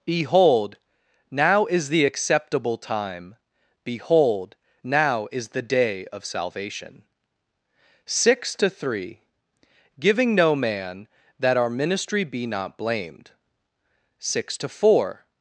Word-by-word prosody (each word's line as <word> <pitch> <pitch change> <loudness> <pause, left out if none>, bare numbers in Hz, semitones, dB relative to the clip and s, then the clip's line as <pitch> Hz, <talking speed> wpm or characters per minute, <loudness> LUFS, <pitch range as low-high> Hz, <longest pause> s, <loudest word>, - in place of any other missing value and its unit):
Behold, 165 - +3 0.5
now 185 +10 +4
is 175 -5 -1
the 160 -1 +4
acceptable 140 -4 0
time: 100 -3 -7 0.5
behold, 120 - +1 0.3
now 140 -5 +1
is 120 -4 -7
the 130 - -5
day 115 -6 0
of - - -12
salvation. 100 +1 -8 1.0
Six 240 +3 +2
to 200 - +3
three. 130 - -7 0.8
Giving 220 - +3
no 165 -5 +5
man, 100 -6 -5 0.3
that 130 0 +2
our 120 -1 +2
ministry 185 - -1
be 125 -7 -7
not 100 -5 -6
blamed. 105 -8 -6 0.9
Six - - -3
to - - -6
four. - - +2
130 Hz, 110 wpm, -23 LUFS, 105-165 Hz, 1.0 s, no